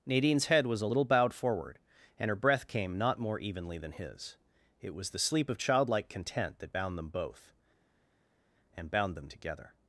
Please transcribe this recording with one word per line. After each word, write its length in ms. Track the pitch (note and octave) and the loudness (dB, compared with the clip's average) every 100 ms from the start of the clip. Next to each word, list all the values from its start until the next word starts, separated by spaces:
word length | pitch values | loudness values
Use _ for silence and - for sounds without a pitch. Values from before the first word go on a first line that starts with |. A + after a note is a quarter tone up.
Nadine's 400 | - C3 D3 D3 | 2 4 4 4
head 200 | - D#3+ | 4 4
was 160 | B2+ A2 | 4 0
a 60 | |
little 200 | G#2 B2+ | 2 2
bowed 300 | C3+ B2+ B2 | 6 6 6
forward, 440 | - B2+ G2+ C2+ - _ _ - _ | 2 -2 0 -4 -14 _ _ -20 _
and 100 | A2 | -2
her 80 | G2+ | 2
breath 300 | C3+ C3+ - | 2 2 0
came 320 | A#2 F#2 F#2 | -4 -2 0
not 200 | A#2 - | 0 0
more 220 | A2 G#2+ | -2 -4
evenly 380 | G2+ F#2 F2 E2+ | -4 -6 -6 -8
than 140 | D#2 | -10
his. 440 | - D#2+ G1+ - - _ _ _ _ | -10 -12 -10 -16 -16 _ _ _ _
It 140 | G2 | -10
was 160 | E2+ F#2+ | -8 -8
the 80 | - | -4
sleep 320 | - D#3 C3+ | 0 0 0
of 80 | A2+ | -2
childlike 500 | - C3 C3 G#2+ - | 2 4 4 0 0
content 520 | G2 F2 - F2+ - | -8 -4 -4 -4 -6
that 140 | - | -6
bound 260 | F#2 F#2+ F2 | -4 -4 -4
them 100 | E2 | -6
both, 460 | F2+ D#2 - - _ _ _ _ _ _ _ _ _ _ _ _ - | -4 -4 -8 -20 _ _ _ _ _ _ _ _ _ _ _ _ -12
and 140 | D#2+ | -2
bound 260 | G#2 G2 D#2+ | 0 0 -4
them 120 | |
together. 500 | C#2+ - E2 D#2 - _ | -10 -10 -8 -8 -12 _